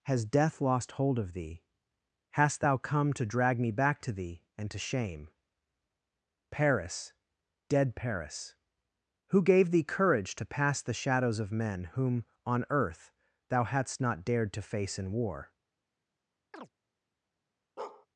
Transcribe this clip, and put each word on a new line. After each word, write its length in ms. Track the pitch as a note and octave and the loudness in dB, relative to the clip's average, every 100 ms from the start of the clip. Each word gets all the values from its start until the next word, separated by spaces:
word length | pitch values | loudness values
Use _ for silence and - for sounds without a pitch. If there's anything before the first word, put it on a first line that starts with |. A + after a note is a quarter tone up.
Has 200 | - C3 | 0 -2
Death 360 | G#2+ C#3+ D#3 - | 2 4 2 2
lost 320 | C3+ B2+ - | 2 2 -2
hold 260 | - C3+ B2 | -2 0 0
of 140 | F#2+ | -2
thee? 300 | F2+ D#2+ E2+ _ _ _ _ _ _ _ | -6 -10 -12 _ _ _ _ _ _ _
Hast 300 | - D3 - | 2 2 4
thou 160 | D3 C3 | 0 0
come 360 | - D3 D3 | 2 2 2
to 120 | C#3 | 0
drag 340 | A2 A#2+ B2 B2 | -2 2 2 2
me 100 | A#2+ | 0
back 320 | G#2+ C#3 C#3+ | 2 0 0
to 100 | - | -6
thee 300 | G2 F2 E2+ _ - | -6 -8 -10 _ -10
and 140 | G#2+ | -8
to 80 | G2+ | -6
shame? 500 | - C3 A2 D#2 D2+ _ _ _ _ _ _ _ _ _ _ _ _ | -4 -2 -4 -6 -14 _ _ _ _ _ _ _ _ _ _ _ _
Paris, 640 | - D3 A#2+ E2+ - - _ _ _ _ _ _ | 0 2 2 -2 -10 -14 _ _ _ _ _ _
dead 260 | C#3 C3+ | 2 2
Paris! 600 | - B2 F#2+ D2+ - - _ _ _ _ _ _ _ _ | 0 -4 -4 -6 -12 -14 _ _ _ _ _ _ _ _
Who 160 | G3 | 2
gave 260 | F#3 F#3 F3+ | 6 6 6
thee 140 | E3+ | 2
courage 500 | C#3+ - F#3+ B2+ F#2+ | 0 0 4 2 0
to 100 | - | -8
pass 360 | A2 - C#3+ C#3 | -8 0 0 0
the 120 | - | -4
shadows 460 | A#2 C#3 B2+ B2 G#2+ | -4 0 2 2 0
of 120 | G#2 | -2
men 400 | A2 A2+ F#2+ F2+ | -2 -2 -4 -6
whom 320 | C3 C3 B2 - _ - | -2 0 0 -4 _ -2
on 180 | A#2+ - | -2 0
earth 400 | C#3+ G2 E2+ - _ _ _ _ | 0 0 -4 -20 _ _ _ _
thou 140 | B2+ | 0
hadst 380 | G#2+ C3+ B2+ - | 0 -2 -4 -2
not 240 | B2+ E2+ | -2 -2
dared 260 | F#2+ A#2+ A2 | 0 0 0
to 100 | A2 | -4
face 340 | - G#2+ G2 - | -6 -6 -4 -6
in 140 | F#2+ | -4
war?" 420 | A2 A2+ C#2+ - _ _ _ _ _ _ _ _ _ _ F#4+ A#3 _ _ _ _ _ _ _ _ _ _ - - - _ | -2 -4 -6 -12 _ _ _ _ _ _ _ _ _ _ -20 -20 _ _ _ _ _ _ _ _ _ _ -14 -14 -14 _